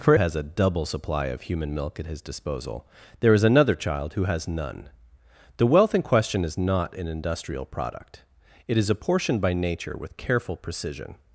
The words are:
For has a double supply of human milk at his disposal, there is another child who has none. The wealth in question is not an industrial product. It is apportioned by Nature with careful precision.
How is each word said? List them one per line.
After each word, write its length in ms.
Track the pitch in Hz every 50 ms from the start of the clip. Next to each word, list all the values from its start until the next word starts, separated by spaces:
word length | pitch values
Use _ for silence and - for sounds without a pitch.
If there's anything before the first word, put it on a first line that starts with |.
For 140 | - 151 151
has 200 | - 92 85 76
a 60 | 78
double 460 | 73 73 82 - 98 95 85 85 78
supply 420 | - - 76 - - 78 73 71
of 160 | 65 62 -
human 320 | - - 90 80 78 73 73
milk 240 | 73 71 76 _ -
at 80 | 76
his 140 | 78 78 71
disposal, 680 | _ - - - _ 76 71 64 67 67 55 58 - _ _ - - - - _
there 140 | - 113
is 100 | 107 104
another 320 | 107 110 120 143 151 123 90
child 380 | - - 95 73 71 71 78
who 100 | - 107
has 240 | 92 101 87 80 -
none. 420 | 90 82 80 76 65 50 50 - - - _ - _ - _ _ _ _ _ - - -
The 100 | - 120
wealth 260 | 120 143 185 214 214
in 100 | - 190
question 420 | - - 131 113 107 - - 98 87
is 120 | 80 -
not 380 | - 92 95 95 92 85 - -
an 140 | 90 87 82
industrial 560 | 80 78 78 85 82 - - - 76 65 67
product. 580 | _ - - 64 60 - - - _ - - _ _ _ _ _ _ - - _ -
It 80 | 117
is 120 | 110 104 101
apportioned 520 | - - - - 180 185 - - 135 104
by 120 | 90 92
Nature 440 | 90 87 90 87 85 - - - -
with 180 | - 71 - -
careful 400 | - - - 127 120 - - 87
precision. 600 | - - - 85 - - 80 71 71 - - - _ _ _